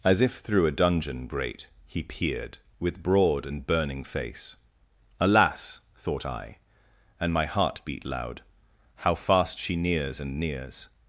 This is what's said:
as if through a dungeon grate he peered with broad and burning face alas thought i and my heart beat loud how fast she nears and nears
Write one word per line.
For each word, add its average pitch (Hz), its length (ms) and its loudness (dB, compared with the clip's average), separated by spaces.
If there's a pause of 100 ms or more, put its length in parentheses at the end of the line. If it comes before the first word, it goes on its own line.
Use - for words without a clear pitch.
as 92 160 6
if 123 200 2
through 98 260 2
a 76 60 4
dungeon 73 560 0
grate 65 400 -6 (180)
he - 160 -6
peered 62 560 -4 (220)
with 87 240 -2
broad 85 420 4
and 69 220 -8
burning 73 360 0
face - 520 -8 (640)
alas 98 600 4 (160)
thought 71 320 -6
i 60 300 -8 (640)
and 85 140 0
my 78 120 2
heart 82 380 0
beat 71 220 -8
loud 62 360 -6 (540)
how - 180 0
fast 92 460 2
she - 160 -2
nears 82 460 0
and 69 180 -4
nears 67 500 -6 (180)